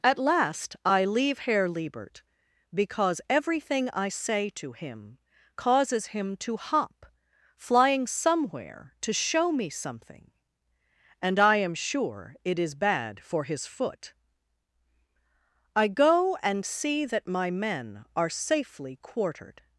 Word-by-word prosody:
At 255 +2 +6
last 305 +7 +1
I 190 0 +5
leave 255 +7 +1
Herr 205 -7 +2
Liebert, 155 - -9 0.5
because 190 -2 0
everything 290 -2 +1
I 195 -2 -2
say 205 +1 -1
to 145 -8 -10
him 115 -4 -14 0.4
causes 250 -3 +2
him 195 -2 -5
to 230 +3 -4
hop, 305 +6 -2 0.5
flying 255 +1 +4
somewhere 330 +5 -1
to 220 - -1
show 330 +9 +2
me 240 - -1
something, 120 -5 -11 0.9
and 185 +2 0
I 210 +1 +8
am 190 -5 0
sure 135 - -4
it 180 -1 -1
is 170 -4 -1
bad 130 - -1
for 160 -3 -3
his 150 -4 -5
foot. - - -7 1.6
I 215 0 +5
go 335 - +5
and 200 -1 0
see 295 +7 -1
that 220 -9 -3
my 180 0 -1
men 150 - -5
are 170 0 +1
safely 155 - -3
quartered. 190 -10 -6
205 Hz, 125 wpm, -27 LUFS, 170-265 Hz, 1.6 s, I